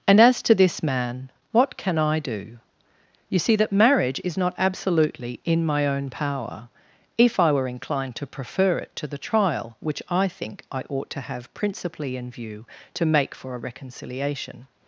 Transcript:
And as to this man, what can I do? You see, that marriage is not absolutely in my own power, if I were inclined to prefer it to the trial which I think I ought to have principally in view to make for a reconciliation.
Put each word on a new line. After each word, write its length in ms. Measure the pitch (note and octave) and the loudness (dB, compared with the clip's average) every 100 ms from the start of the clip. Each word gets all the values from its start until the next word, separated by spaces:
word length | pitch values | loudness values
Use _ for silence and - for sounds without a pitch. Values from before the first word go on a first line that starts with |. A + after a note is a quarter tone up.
| - | 6
And 120 | G3+ | 8
as 220 | A#3+ B3 | 8 6
to 120 | - | 0
this 260 | F#3+ F#3 - | 4 4 2
man, 500 | D3+ C3 B2 B2 C3 _ _ | -2 -2 -2 -6 -12 _ _
what 260 | A3 C#4 - | 2 2 -2
can 200 | - D#3+ | -2 0
I 220 | D#3 D#3 | 2 0
do? 400 | C#3+ G#2+ G2 A#2 _ _ _ _ _ _ _ | -2 -6 -6 -14 _ _ _ _ _ _ _
You 100 | F#3+ | 0
see, 160 | - | 2
that 160 | G#3+ G#3+ | 2 2
marriage 480 | G3 A#3 B3+ C3 C3+ | 4 4 4 0 -2
is 140 | F3+ F3 | -6 -2
not 180 | F3+ - | -2 0
absolutely 800 | F#3+ F#3 - E3 D#3 - B2 B2 | -2 0 0 2 2 0 -10 -6
in 200 | - E3 | 0 0
my 220 | D#3+ D3 C#3+ | 2 0 0
own 220 | C#3 C#3 | 0 -4
power, 600 | - C#3+ C#3 A2+ E2+ B2 _ _ _ _ - | -4 -4 -4 -6 -8 -14 _ _ _ _ 2
if 220 | A#3+ - | 4 6
I 120 | E3 | 4
were 160 | C#3+ C3 | 4 0
inclined 480 | B2 - C#3+ C3 | -6 -4 -4 -4
to 100 | - | -6
prefer 540 | C#3 - B2+ - F#3+ C#3 | -8 -8 -6 0 2 2
it 160 | - | -4
to 100 | - | -10
the 140 | C#3+ C#3 | -8 -8
trial 580 | - A3 F#3+ A#2+ A2+ - | -2 2 2 0 -6 -6
which 220 | D#3 C#3+ - | -6 -6 -2
I 180 | F3+ G3 | 0 0
think 360 | - A2 G3 _ | -2 -10 -10 _
I 120 | C3 - | -8 -4
ought 200 | C3+ - | -6 -4
to 100 | D3 | -8
have 320 | B2+ B2 B2 | -6 -8 -10
principally 640 | - G#3 F#3 E3+ - C#3+ | -4 -4 -4 -8 -6 -6
in 160 | B2+ B2 | -6 -8
view 340 | A#2+ A2+ G#2+ A2+ - - | -8 -10 -10 -14 -20 -16
to 120 | - | 0
make 300 | D#3+ D#3 C#3 | 4 4 2
for 200 | - C3 | -6 -8
a 40 | B2 | -6
reconciliation. 1080 | B2 - C3 - C3 B2+ C#3+ C#3 - - C3 _ | -8 -8 -14 -12 -10 -4 -4 -4 -8 -12 -18 _